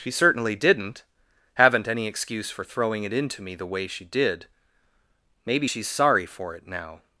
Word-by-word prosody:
"She - - -7
certainly 120 -6 +3
didn't 100 0 +2 0.5
haven't 125 -3 +6
any 115 -1 -2
excuse 105 0 -5
for - - -8
throwing 110 -3 -3
it 100 - -6
into 130 -5 -3
me 95 -1 -10
the 90 0 -10
way 95 +1 -4
she 95 +1 -9
did; 90 - -1 1.0
maybe 135 +3 0
she's 115 -5 -2
sorry - - +3
for - - -11
it - - -18
now." 85 -4 -10
110 Hz, 175 wpm, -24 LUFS, 95-120 Hz, 1.0 s, haven't